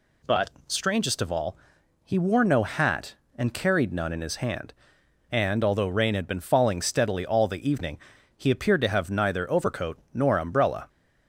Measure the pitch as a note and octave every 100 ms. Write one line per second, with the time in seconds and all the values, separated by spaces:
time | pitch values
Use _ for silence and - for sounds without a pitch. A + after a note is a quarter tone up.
0 | _ _ - G#2 G2 - _ - F#3+ A3
1 | E3 - F2 E2+ D#2 - _ _ _ _
2 | _ F#3+ F3+ A#3 A3 C3 G2+ - C#3+ C#2+
3 | - - _ - A#2+ - F#3 F#3 A2 F2
4 | E2 E2 D#2+ - B2 F2 - _ _ _
5 | _ _ _ A#2+ G2 G#2+ G#2+ G2+ G2 F#2+
6 | A2 G2+ E2 F#2 - C#3 A#2+ F2 - -
7 | A2+ F#2 F2+ A2+ G#2+ F#2+ C3+ C#3+ E2 D2+
8 | - - _ _ C#3 B2+ - F#3 A2+ G#2
9 | F2 G2+ G2+ F#2 F2 E3+ - - E2+ -
10 | _ A#2+ C#3 F#2+ E2+ A#2+ A2+ A1 - _
11 | _ _